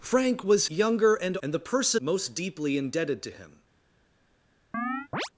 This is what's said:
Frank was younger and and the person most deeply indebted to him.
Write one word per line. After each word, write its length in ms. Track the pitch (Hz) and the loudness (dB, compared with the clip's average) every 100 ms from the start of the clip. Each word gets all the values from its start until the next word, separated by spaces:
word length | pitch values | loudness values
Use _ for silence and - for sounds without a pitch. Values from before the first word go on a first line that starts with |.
Frank 420 | - 254 254 240 | 2 2 4 0
was 240 | 196 208 - | 4 4 4
younger 460 | 156 220 226 220 | 2 2 4 4
and 200 | 214 180 180 | 4 0 -2
and 100 | 139 | -2
the 60 | 151 | -4
person 420 | - 254 - 226 | 0 0 2 0
most 360 | 139 185 - | 0 -2 -4
deeply 420 | 117 180 156 151 139 | -6 -8 -4 -2 0
indebted 460 | 135 160 160 127 | 0 -2 -2 -4
to 80 | 113 | -8
him. 280 | 92 82 73 _ _ _ _ _ _ _ _ _ _ _ - - 262 269 - - | -14 -20 -20 _ _ _ _ _ _ _ _ _ _ _ -6 -4 -6 -6 -10 -8